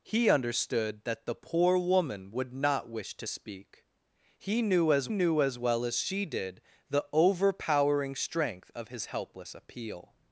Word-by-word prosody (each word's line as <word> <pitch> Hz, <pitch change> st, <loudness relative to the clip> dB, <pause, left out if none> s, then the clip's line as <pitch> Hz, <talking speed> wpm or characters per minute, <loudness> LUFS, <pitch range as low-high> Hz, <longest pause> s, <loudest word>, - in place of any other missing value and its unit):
He 225 Hz, 0 st, +2 dB
understood 115 Hz, -4 st, +1 dB
that 115 Hz, -1 st, -4 dB
the 120 Hz, -, -3 dB
poor 175 Hz, +2 st, +2 dB
woman 175 Hz, -, +1 dB
would 125 Hz, +2 st, -4 dB
not 135 Hz, -1 st, 0 dB
wish 110 Hz, -3 st, -7 dB
to -, -, -8 dB
speak, 100 Hz, -2 st, -9 dB, 0.5 s
he 225 Hz, +4 st, -1 dB
knew 175 Hz, -7 st, +4 dB
as 140 Hz, -3 st, +2 dB
knew 170 Hz, -7 st, +3 dB
as 135 Hz, -3 st, 0 dB
well 120 Hz, -1 st, 0 dB
as 120 Hz, -1 st, 0 dB
she 200 Hz, +1 st, -1 dB
did 95 Hz, -, -5 dB, 0.3 s
the 145 Hz, 0 st, +1 dB
overpowering 150 Hz, -5 st, +3 dB
strength 135 Hz, -, -3 dB
of -, -, -8 dB
his -, -, -6 dB
helpless -, -, -8 dB
appeal. 110 Hz, -7 st, -11 dB
140 Hz, 155 wpm, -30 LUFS, 115-175 Hz, 0.5 s, knew